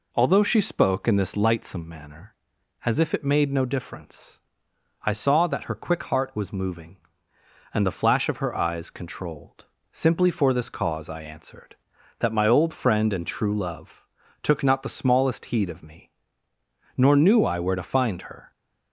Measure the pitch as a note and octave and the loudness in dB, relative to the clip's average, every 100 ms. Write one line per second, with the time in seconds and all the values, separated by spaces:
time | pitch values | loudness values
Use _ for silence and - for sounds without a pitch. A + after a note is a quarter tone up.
0 | _ - B2+ G3 G3+ A3 - - G#2 F#2 | _ 0 4 4 4 2 0 2 2 4
1 | - G2+ F#2+ G#2 A2 A#2 - F2 D#2+ D#2+ | 2 2 2 2 2 2 -2 -10 -10 -14
2 | D2 D#2 G2 _ _ _ _ _ A#2+ A#2 | -14 -16 -18 _ _ _ _ _ -2 0
3 | D#3+ E3+ C#3 D3 C#3+ C3+ B2+ C3+ - D#2+ | 0 0 0 0 2 0 -2 -4 -6 -16
4 | D#2+ - - - _ _ _ _ _ _ | -16 -18 -18 -20 _ _ _ _ _ _
5 | - G#2 - D3+ E3+ C3+ - - - - | -4 -2 0 2 0 -4 -6 -8 -4 -4
6 | - C3 C3+ G#2+ G2 G2 F#2+ E2+ E2 F#2+ | 0 -2 -2 -4 -4 -4 -4 -6 -14 -20
7 | _ _ _ _ _ _ _ A2 G2 - | _ _ _ _ _ _ _ 0 0 2
8 | A2+ B2+ - C3 C3+ - E2+ E2+ E2 - | 2 2 0 -4 -4 -2 -2 -2 -8 -10
9 | E2+ - F2 D2+ D2 - - _ _ - | -12 -8 -8 -8 -14 -20 -20 _ _ 0
10 | E3 E3 F3+ - C3+ B2 A#2 - F2+ D#2+ | 0 4 0 4 2 2 -4 -4 -2 -2
11 | D#2 D#2+ D#2 D#2 - - - - _ _ | -8 -10 -10 -14 -16 -20 -20 -20 _ _
12 | _ _ A2+ A2 G#2+ B2+ E3 - B2+ G#2+ | _ _ -2 2 4 4 2 0 2 4
13 | A2 F#2+ F2 - G#2 G#2 F2+ D#2+ - - | 2 0 -4 -2 -2 0 -4 -6 -14 -20
14 | _ _ _ _ - D3+ C#3 C3+ A#2 - | _ _ _ _ -2 2 2 0 -2 -2
15 | B2+ B2+ C3+ - - A#2+ F#2 D#2+ D#2+ D#2+ | 2 2 2 -4 -4 -2 -2 -4 -14 -20
16 | _ _ _ _ _ _ _ _ _ - | _ _ _ _ _ _ _ _ _ 2
17 | C3 C#3+ E3+ A#3 A2+ F2 F2 F#2 - C3+ | 4 6 6 4 2 0 0 -2 0 0
18 | B2 F2 - - - _ _ _ _ | 0 -4 -10 -16 -20 _ _ _ _